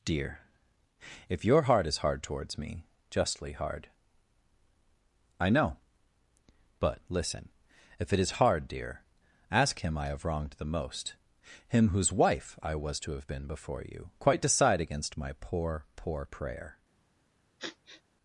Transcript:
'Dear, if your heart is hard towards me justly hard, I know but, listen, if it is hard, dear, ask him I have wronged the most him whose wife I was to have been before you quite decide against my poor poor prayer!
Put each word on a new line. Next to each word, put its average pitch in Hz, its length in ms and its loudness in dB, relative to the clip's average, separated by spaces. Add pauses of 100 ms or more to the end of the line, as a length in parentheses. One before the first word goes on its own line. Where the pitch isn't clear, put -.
'Dear, 69 360 -4 (880)
if 90 160 -4
your 143 180 6
heart 117 220 6
is 76 120 -2
hard 69 260 0
towards - 340 -8
me 78 280 -10 (260)
justly 80 400 -2
hard, 76 380 -6 (1500)
I 90 120 4
know 123 260 4 (1000)
but, 69 200 0 (100)
listen, - 400 -4 (500)
if - 120 -2
it 98 80 4
is - 220 2
hard, 85 260 4
dear, 62 360 -10 (480)
ask 127 300 2
him 78 180 -2
I 71 80 -2
have 71 180 -6
wronged 76 320 -2
the 76 80 -8
most 78 500 -6 (520)
him 113 220 6
whose 92 240 2
wife 117 480 2
I 80 140 -4
was 76 260 -4
to 80 100 -8
have 69 160 -8
been 69 180 -6
before 69 380 -8
you - 360 -14
quite 170 220 4
decide 113 380 4
against 76 380 -4
my 67 240 -6
poor 82 440 -4 (120)
poor 73 280 -6
prayer! 73 540 -10 (1500)